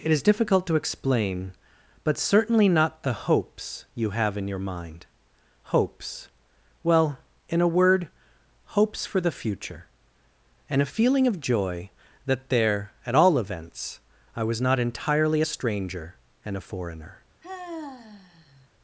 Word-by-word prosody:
"It 160 - -2
is 155 -3 +3
difficult 210 -3 +4
to 165 -3 0
explain, 100 -11 -1 0.5
but 150 - +1
certainly 215 0 +4
not 160 -3 +2
the 120 -7 -3
hopes - - -1
you 115 -2 -2
have 105 0 0
in 100 -1 -4
your 100 -1 -4
mind. 85 -4 -8 0.6
Hopes, - - -2 0.5
well, 160 -4 +3 0.3
in 170 +1 +1
a 175 - +5
word, 180 0 +4 0.6
hopes 215 +1 +2
for 190 - -1
the 175 -1 +1
future, 105 -9 -7 0.8
and 135 - +2
a 140 - +1
feeling 255 - +3
of 190 -10 -1
joy 100 -7 -1 0.4
that 130 0 -1
there, 105 -4 +1
at 120 +2 -2
all 165 -2 +7
events, 90 -7 -6 0.4
I 115 - -1
was 115 +2 -2
not 130 0 +3
entirely 150 +6 +1
a 155 0 +2
stranger 95 - -4 0.3
and 100 -2 -5
a 85 - -14
foreigner. 85 -3 -10
130 Hz, 135 wpm, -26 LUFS, 100-170 Hz, 0.8 s, all